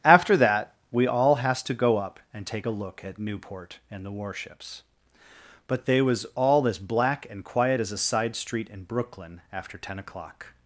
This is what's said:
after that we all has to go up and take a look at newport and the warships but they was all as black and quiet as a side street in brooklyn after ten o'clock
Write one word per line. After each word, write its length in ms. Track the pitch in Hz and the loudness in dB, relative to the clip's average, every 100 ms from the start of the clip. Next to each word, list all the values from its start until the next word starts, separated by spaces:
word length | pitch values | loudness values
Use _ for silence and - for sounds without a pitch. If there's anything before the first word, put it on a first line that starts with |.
after 320 | 151 175 - 185 | 10 8 8 4
that 340 | 113 104 - _ _ | 4 4 -4 _ _
we 140 | 120 | 0
all 300 | 123 123 135 | 2 4 4
has 260 | 139 131 127 | 4 2 -2
to 120 | - | -4
go 220 | 120 123 110 | 0 2 2
up 220 | 95 - _ | -2 -12 _
and 120 | 107 | -14
take 220 | 98 107 113 | -8 -6 -6
a 40 | |
look 320 | 104 98 - | -6 -8 -10
at 160 | 98 95 | -14 -8
newport 600 | 104 101 - 95 87 - _ | -8 -8 -10 -14 -14 -20 _
and 140 | 101 98 | -14 -10
the 60 | |
warships 720 | 101 101 92 - 78 - - _ _ _ _ - - - - - | -8 -8 -10 -14 -16 -18 -18 _ _ _ _ -20 -20 -20 -20 -6
but 180 | 127 - | -4 2
they 140 | 131 | 2
was 240 | 135 113 107 - | 4 0 -4 0
all 300 | 131 147 127 | 4 4 2
as 100 | 90 | -2
black 500 | 92 117 127 143 - | -2 0 0 -2 -10
and 140 | 101 | -14
quiet 380 | 92 120 123 131 | -4 0 2 2
as 120 | 101 | -2
a 60 | 104 | -4
side 380 | - 113 117 | -2 0 -2
street 340 | 113 - 113 107 | -6 -6 -6 -6
in 120 | 98 | -14
brooklyn 580 | 92 117 120 - 85 85 _ | -6 -4 -4 -10 -16 -18 _
after 280 | 95 - 85 | -12 -12 -16
ten 180 | - 98 | -10 -10
o'clock 500 | - 95 78 - - _ | -10 -14 -14 -18 -20 _